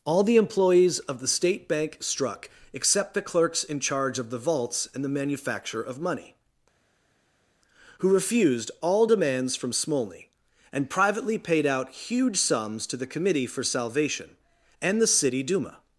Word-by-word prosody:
All 170 +7 +3
the 230 +2 +4
employees 185 -4 +5
of 140 -3 -9
the 130 - -10
State 175 - +1
Bank 155 -2 -2
struck - - -3 0.2
except 200 0 +3
the 205 - -1
clerks 165 -2 +1
in 150 -2 -7
charge 135 -1 -1
of 125 -3 -7
the 125 - -6
vaults 120 -5 -2
and 135 +2 -5
the - - -4
manufacture 140 0 -4
of - - -10
money, - - -6 1.6
who 185 +1 +2
refused 190 - +2
all 200 +7 +4
demands 135 - +2
from 130 -1 -4
Smolny 130 -7 -2 0.5
and 140 0 -3
privately 210 +3 +1
paid 160 -5 +1
out 130 -2 -1
huge 245 - -2
sums 110 -6 0
to 135 - -5
the 130 0 -7
Committee 155 -2 -1
for 135 - -7
Salvation 130 +4 -2 0.5
and 190 +7 +1
the 225 - +4
City 135 - +4
Duma. 190 +7 -3
150 Hz, 160 wpm, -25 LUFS, 130-190 Hz, 1.6 s, employees